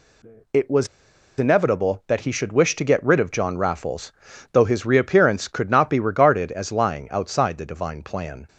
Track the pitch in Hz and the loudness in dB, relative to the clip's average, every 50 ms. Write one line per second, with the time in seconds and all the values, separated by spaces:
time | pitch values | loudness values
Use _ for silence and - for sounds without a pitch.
0 | _ _ _ _ _ 113 113 110 _ _ - 143 127 - 139 139 127 - _ _ | _ _ _ _ _ -20 -20 -20 _ _ 0 0 0 2 0 0 0 0 _ _
1 | _ _ _ _ _ _ _ - 123 127 165 202 180 135 107 90 95 95 98 101 | _ _ _ _ _ _ _ -2 2 4 4 4 4 2 0 0 0 -2 -2 -2
2 | _ - 120 110 - 131 120 - - 101 104 127 165 - - - 147 131 127 - | _ -4 -4 -2 -2 -6 -4 -4 -6 0 2 2 2 2 0 -4 0 2 2 2
3 | - 123 175 165 107 85 - - 98 92 90 87 98 90 85 - - 78 65 - | 4 2 2 2 2 -2 -2 -4 -2 -2 -2 -2 -2 -2 -2 -4 -6 -8 -8 -8
4 | - - _ _ _ - - - - _ - 123 113 98 120 107 - 113 127 127 | -12 -16 _ _ _ -20 -20 -20 -20 _ 4 4 4 4 2 -2 0 2 2 2
5 | 123 - - 196 185 127 104 95 - - - - 113 95 120 135 151 - 147 127 | 2 0 0 2 2 2 2 -2 -8 -10 -6 -6 -2 2 2 2 2 2 -2 -2
6 | 107 110 101 131 139 151 123 95 87 - - 95 98 - 110 110 117 101 80 73 | -2 -2 2 4 4 4 4 2 -2 -4 -6 -10 -8 -4 -2 0 0 0 -2 -6
7 | 69 65 - 101 95 - - 147 131 98 85 76 78 71 82 80 92 82 78 76 | -10 -6 -6 -6 -6 -2 -2 -2 -2 -2 -2 -8 -10 -12 -8 -8 -8 -8 -8 -12
8 | 73 - - 92 87 78 71 67 76 _ _ | -12 -10 -10 -8 -8 -10 -12 -16 -20 _ _